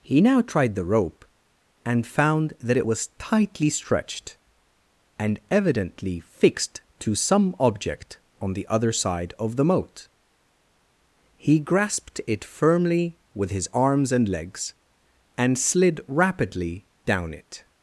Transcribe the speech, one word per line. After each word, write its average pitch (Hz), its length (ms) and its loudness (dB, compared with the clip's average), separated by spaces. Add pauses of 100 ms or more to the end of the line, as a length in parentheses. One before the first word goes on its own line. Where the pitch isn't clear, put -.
He 135 200 4
now 254 200 6
tried 131 340 0
the 95 100 -4
rope 92 400 0 (600)
and 120 200 0
found 156 540 0
that 120 180 0
it 113 100 0
was 110 240 -2 (100)
tightly 202 500 0
stretched, - 680 -4 (800)
and 107 200 -2 (120)
evidently 104 720 0
fixed - 600 0 (200)
to 107 140 -2
some 190 440 2
object 104 600 -2 (220)
on 95 120 -4
the 95 160 -6
other 113 240 0
side 87 460 -4
of 113 180 -4
the 139 80 2
moat. 156 440 -2 (1300)
He 151 220 4
grasped 190 680 -2
it 107 160 -2
firmly 170 720 0 (180)
with 98 160 -2
his 92 220 -4
arms 135 380 2
and 123 160 2
legs 90 480 -6 (640)
and 123 200 2
slid 180 500 0
rapidly 107 800 -2 (180)
down 87 280 -2
it. - 320 -18 (180)